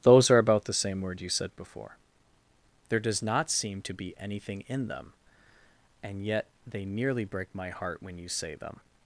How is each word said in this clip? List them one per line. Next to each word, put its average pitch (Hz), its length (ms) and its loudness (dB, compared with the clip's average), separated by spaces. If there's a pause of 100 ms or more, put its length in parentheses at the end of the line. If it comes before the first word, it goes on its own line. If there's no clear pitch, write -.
Those 127 280 10
are 123 60 10
about 110 280 4
the 101 80 -4
same 98 280 -2
word 92 200 -6
you 90 80 -8
said - 260 -4
before; - 420 -14 (920)
there 113 100 2
does 107 220 -2
not 117 300 -2
seem 98 300 -4
to 98 120 -10
be 92 260 -10
anything 101 480 -8
in 127 200 -4
them, - 240 -10 (920)
and 98 200 -8
yet 107 220 0 (240)
they 98 160 -8
nearly 117 380 -2
break 92 300 -6
my 92 160 -8
heart 87 320 -8
when 92 160 -12
you 87 100 -14
say 80 280 -8
them. - 220 -14 (280)